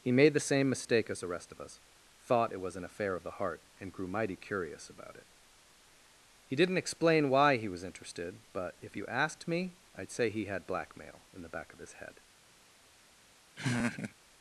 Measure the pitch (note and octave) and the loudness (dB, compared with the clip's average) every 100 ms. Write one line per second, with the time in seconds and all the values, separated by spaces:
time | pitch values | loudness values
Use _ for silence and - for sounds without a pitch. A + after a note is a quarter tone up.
0 | B2+ B2 D3+ C#3+ - C#3 C3+ B2 - A#2 | 4 8 8 6 2 2 2 0 2 2
1 | - G2 F2 E2+ - - D2 - - - | 2 -6 -6 -6 -8 -14 -14 -16 -20 -20
2 | - - - A#2+ A2+ F#2+ F#2 F2+ F2 - | -20 -20 2 2 2 -2 -6 -6 -12 -4
3 | G#2 F2+ F#2 - G2 D#2 - - F#2+ - | -2 -2 -6 -4 -4 -4 -14 -14 -12 -8
4 | F#2 G2+ A2 F2+ - G2+ D#2+ D#2 - - | -4 -2 -2 -4 -6 -4 -4 -10 -16 -16
5 | - - - - - - - - - - | -16 -18 -20 -20 -20 -20 -20 -20 -20 -20
6 | - - - - - C3+ F3+ F3+ - - | -20 -20 -20 -20 -6 2 2 2 -2 2
7 | E3 D#3+ C#3+ C3 C#3+ B2+ A2 F2 F2+ - | 4 6 6 6 6 4 0 -6 -10 -12
8 | - - F2 A2 - G2 F2 - G#2+ - | -14 -8 -8 -10 -10 -6 -6 -8 -12 -10
9 | G2+ A#2 D#3 - - E3+ F#3 - - - | -6 -2 -2 -4 -4 -4 -4 -10 -20 -14
10 | F#2+ - A#2 G#2+ G2 F#2+ D#2+ F2+ D2+ - | -10 -2 0 0 -4 -6 -4 -6 -6 -14
11 | D#2 C#2 - F#2 E2 E2+ C#2+ - F2 - | -18 -20 -20 -16 -10 -10 -12 -16 -18 -16
12 | - - - - - - - - - - | -18 -18 -20 -20 -20 -20 -20 -20 -20 -20
13 | - - - - - - C3+ A#2+ A#2 - | -20 -20 -20 -20 -20 -4 -2 0 -2 -4
14 | - - - - | -10 -12 -20 -20